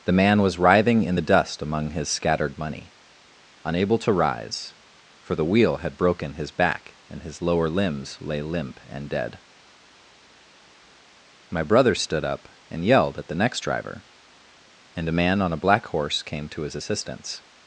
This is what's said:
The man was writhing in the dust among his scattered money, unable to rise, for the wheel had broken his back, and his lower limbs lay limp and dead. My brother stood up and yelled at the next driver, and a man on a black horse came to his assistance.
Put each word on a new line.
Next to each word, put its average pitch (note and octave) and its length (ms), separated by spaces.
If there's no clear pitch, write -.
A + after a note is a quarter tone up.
The - 60
man G2+ 300
was F#2 160
writhing G2+ 460
in F2+ 120
the E2+ 140
dust F2+ 340
among D2+ 280
his D#2 180
scattered D2+ 500
money, D#2 360
unable G2 320
to A2+ 160
rise, C2+ 600
for - 140
the D#2 120
wheel F2+ 320
had D#2 200
broken E2 380
his D2+ 160
back, - 440
and D2 140
his D#2 180
lower E2+ 260
limbs D#2+ 540
lay D2 220
limp D#2 440
and C#2+ 220
dead. B1+ 300
My E2 140
brother G#2+ 320
stood D2+ 280
up C#2 240
and E2 160
yelled F#2 320
at D2 100
the D2+ 80
next G2+ 260
driver, G#1 420
and E2 140
a E2 80
man F#2 240
on E2+ 120
a D#2 40
black G2 300
horse D2+ 340
came D2+ 280
to - 120
his D2 140
assistance. - 680